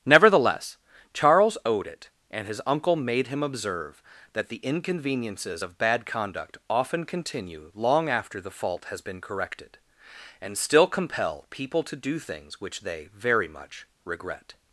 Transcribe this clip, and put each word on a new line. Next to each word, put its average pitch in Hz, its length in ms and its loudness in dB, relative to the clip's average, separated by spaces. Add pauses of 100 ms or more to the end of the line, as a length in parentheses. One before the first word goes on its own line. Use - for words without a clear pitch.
Nevertheless 151 720 6 (360)
Charles 180 520 6
owed 104 220 2
it, - 220 -16 (220)
and 104 160 -8
his 107 180 -6
uncle 151 300 2
made 123 320 0
him 147 160 -4
observe, 101 580 -6 (320)
that 110 140 -4
the 113 140 -10
inconveniences 131 1000 -4
of 90 180 -10
bad 117 260 0
conduct 95 540 -6 (100)
often 131 360 -2
continue 90 720 -10
long 135 340 2
after 110 320 -4
the 95 100 -12
fault 90 340 -6
has 92 160 -10
been 92 200 -10
corrected, - 580 -10 (600)
and 98 180 -8
still 160 280 6
compel 98 640 -4
people 139 320 -4
to - 140 -10
do 143 220 -6
things 76 420 -12
which 98 220 -10
they 80 300 -10
very 101 360 0
much - 380 -18 (180)
regret. 85 500 -10 (180)